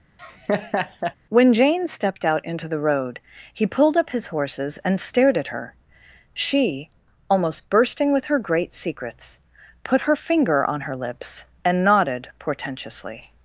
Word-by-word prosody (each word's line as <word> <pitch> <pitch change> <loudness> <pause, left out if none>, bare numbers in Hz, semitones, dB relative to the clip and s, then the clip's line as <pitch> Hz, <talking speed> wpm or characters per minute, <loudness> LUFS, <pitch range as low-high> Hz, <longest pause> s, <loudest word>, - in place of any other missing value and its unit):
When 245 +2 +6
Jane 300 +10 +3
stepped 195 - -2
out 155 -1 +1
into 165 -1 -7
the 155 -2 -4
road 140 -5 -2 0.3
he 220 - -1
pulled 300 - +2
up 335 - +1
his 240 -3 +1
horses 145 -1 -1
and 190 0 -1
stared 265 +8 +5
at - - -3
her. - - -10 0.6
She, 175 - +2 0.4
almost 175 -5 +2
bursting 250 +7 +3
with 275 -1 0
her 295 -1 0
great 175 -6 -2
secrets, - - -2 0.4
put 265 0 +1
her 300 0 +1
finger 275 - +1
on 150 -1 -3
her 130 -2 -7
lips 125 -1 -4 0.2
and 180 +1 +1
nodded 180 -12 +2
portentously. 135 - -7
185 Hz, 145 wpm, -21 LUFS, -, 0.6 s, When